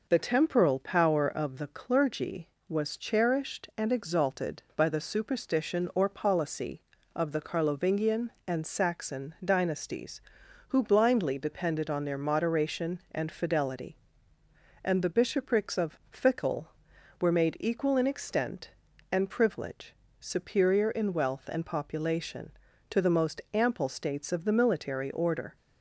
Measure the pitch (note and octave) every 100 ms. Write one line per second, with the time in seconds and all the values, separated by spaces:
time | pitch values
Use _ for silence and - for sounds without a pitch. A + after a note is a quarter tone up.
0 | _ E3+ - B3 D#4 B3+ E3 C3+ - F3+
1 | E3 D3+ C#3+ - D3 C3 D3 - - B3+
2 | C#4+ - C3 - - _ _ D#3 D3 -
3 | - G#3+ A#3 C4+ C4+ - - - A3 B3
4 | D#3+ E3+ C#3 - C3 - _ - D#3 D3+
5 | - G#3+ A3 B3+ - D#3+ - F3 F3+ -
6 | G3 - G#3 F3+ D3 - B2 - _ _
7 | _ - D#3+ D3+ - E3+ D3+ C#3+ F#3 G3+
8 | A3 A3 A#3+ _ - E3 D#3 - F3+ E3+
9 | - C3+ C#3 - F#3 F#3 F3 D3 - -
10 | - - - - - - - C4 A3 G#3
11 | A3+ B3 D#3+ C#3 D3+ - F3 D#3 D#3 D3
12 | C#3+ C#3 C#3+ D3+ E3+ E3 D3+ - E3+ F3+
13 | _ - D#3 - E3 D#3+ C#3 C3 - -
14 | _ _ _ _ _ _ _ - - F#3
15 | F3 G3+ B3 C4+ - A3 - - E3 -
16 | _ - B3+ - C#3 A#2+ D#3+ _ _ -
17 | - _ F3 E3+ E3 - A3+ A#3 C#4 C4+
18 | B3+ C#4 - D3+ A#2+ F3+ - _ _ _
19 | _ F#3+ F#3+ - A3 - - - - _
20 | _ _ - F3 - G#3 F#3 G3 G#3+ A3
21 | G#3 E3+ C3+ C3+ - E3 D#3+ D3+ C#3+ D#3
22 | D#3+ E3 - - - - _ _ _ G3
23 | F3+ E3 D#3+ - - G#3+ A#3+ A#3 C3+ -
24 | D#3 C#3+ - F3 F#3 G#3+ A#3+ E3+ - C3+
25 | C3+ - E3+ D#3+ G#2 _ _ _